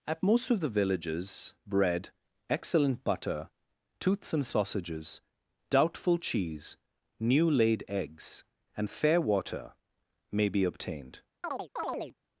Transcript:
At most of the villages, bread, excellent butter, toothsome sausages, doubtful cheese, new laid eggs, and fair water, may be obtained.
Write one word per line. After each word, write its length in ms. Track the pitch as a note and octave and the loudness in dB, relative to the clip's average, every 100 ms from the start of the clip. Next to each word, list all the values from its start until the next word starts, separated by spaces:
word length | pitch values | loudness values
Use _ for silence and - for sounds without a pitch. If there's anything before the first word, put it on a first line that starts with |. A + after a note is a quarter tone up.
| - | -4
At 180 | D#3 | 0
most 260 | F#3+ A#3 - | 4 4 4
of 120 | G#3+ | 0
the 80 | D3+ | 2
villages, 840 | G#2 G2 F#2 E2 E2 F#2+ - - _ - | 2 2 2 0 -4 -4 -6 -8 _ -2
bread, 440 | G2 F#2+ F2 - _ _ _ _ | 2 4 2 -4 _ _ _ _
excellent 540 | C3+ - E3 C#3+ A#2+ | -2 2 2 2 0
butter, 460 | - F#2 - D2+ G2 _ _ _ _ _ | -2 -2 -2 -4 -6 _ _ _ _ _
toothsome 440 | F#3 G3 - D3+ | 0 0 0 -2
sausages, 760 | C3 A2+ G2 G2+ E2+ D#2+ D#2 - _ _ _ _ _ | 0 0 0 -4 -4 -8 -8 -12 _ _ _ _ _
doubtful 480 | C3 E3 - - E3+ | 2 2 0 -2 0
cheese, 640 | - A2+ E2+ D#2 - - _ _ _ _ | 0 -2 -2 -6 -10 -12 _ _ _ _
new 300 | A2+ C#3 E3 | 2 2 4
laid 340 | C#3 A2+ A2 - | 4 4 2 -2
eggs, 560 | G2 D2+ D#2+ - - - _ _ - | -4 -4 -8 -12 -12 -16 _ _ -6
and 160 | G#2+ | -6
fair 280 | - D3+ E3+ | 0 2 4
water, 520 | C3 G2+ - C#2 A#1+ _ _ _ _ _ _ | 2 0 0 -8 -10 _ _ _ _ _ _
may 200 | G#2 G#2 | 0 2
be 140 | G2 | 2
obtained. 580 | F#2 - - D#2 B1+ - _ _ E4 C4 F3 - - D#4 D3 - _ _ | 0 0 -6 -6 -10 -18 _ _ -8 -6 -6 -6 -4 -4 -6 -10 _ _